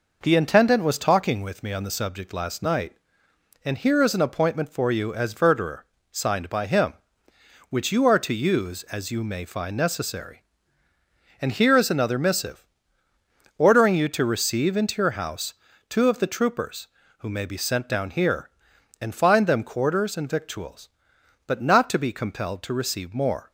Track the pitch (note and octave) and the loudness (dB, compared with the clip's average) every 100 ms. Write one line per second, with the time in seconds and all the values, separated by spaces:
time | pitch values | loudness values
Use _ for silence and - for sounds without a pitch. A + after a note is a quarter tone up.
0 | _ _ D#3 E3 D#3 G#3 A3+ B3 D#3+ C#3 | _ _ 2 2 6 6 6 2 2 0
1 | - F#3 F3 A2 F#2+ - G#2+ G2 G2 - | 2 2 2 -4 -6 -8 -6 -6 -6 -4
2 | G2+ F#2+ F#2 F#2 F2 - D#3 D#3 E2 _ | -6 -6 -10 -6 -6 -4 -2 -2 -4 _
3 | _ _ _ _ _ _ C#3+ C3+ B3+ D4 | _ _ _ _ _ _ -6 -2 2 4
4 | C4+ G3 C#3+ - E3 D#3 D3 - B2 A#2 | 2 2 0 2 0 0 -6 -2 0 0
5 | G#2+ A2 A#2 A2 E3 D3+ E2+ C#2+ _ _ | -2 -4 -6 2 4 4 -2 -8 _ _
6 | _ - A#2 G2+ E2+ G#2+ G#2 F#3+ A2+ - | _ -4 -2 -2 -2 -6 0 0 0 -4
7 | _ _ _ _ _ - _ B2+ - G#3+ | _ _ _ _ _ -20 _ -4 0 2
8 | C4+ G#3+ - A2 D#3+ E3+ F2+ F2+ - G#2+ | 4 4 0 -2 0 0 -2 -10 -10 -10
9 | F#2+ A2+ A2 F#2 F2 G#2 F2 G#2 E3 - | -6 -4 -4 -6 -6 -6 -6 -2 -2 -2
10 | - F#2 - - _ _ _ _ _ _ | -6 -8 -12 -18 _ _ _ _ _ _
11 | _ _ _ _ C3+ A#2+ A#3+ C4+ - D#3 | _ _ _ _ -4 2 6 6 4 0
12 | A#2 B2 F3 F3+ D#2+ - _ _ _ _ | 0 2 0 0 -6 -12 _ _ _ _
13 | _ _ _ _ _ - D#3+ A#3 A3+ F3+ | _ _ _ _ _ 4 6 8 6 2
14 | D3+ - A#2+ A2+ - A#2 D#3+ G3 G#3+ - | 0 0 0 0 -2 0 -2 0 -2 -2
15 | F#3 G#2+ E2 D#2+ - _ _ _ _ A3 | -2 -2 -8 -8 -12 _ _ _ _ 2
16 | B3 A#3 F#3 - A#3 A#3+ D#2+ - - _ | 2 2 -4 0 -2 -2 -8 -10 -18 _
17 | _ _ A2 G2+ G2 G2 - B2 B2 G#2 | _ _ -6 -6 -6 -6 -2 -2 -2 -4
18 | G2 - F3 E2 - _ _ _ _ _ | -4 -2 0 -2 -6 _ _ _ _ _
19 | A2+ - E3+ G#3+ F#3+ B2+ - B2 C3 F#3 | -10 0 4 4 4 0 -2 -2 0 0
20 | G#3 - C#3+ D#3 D#3 - E2 - - _ | -4 -6 -4 -6 -6 -10 -10 -14 -20 _
21 | _ _ _ _ - B2 B2 G#3+ B3 D#3 | _ _ _ _ -6 -4 4 2 2 -2
22 | C3+ - G#2+ - F#2 F#2+ - B2+ B2 G2+ | -4 -4 -6 -4 -8 -8 -6 -4 -4 -6
23 | F2 A#2+ C#3 E2+ - | -8 -2 -2 -2 -6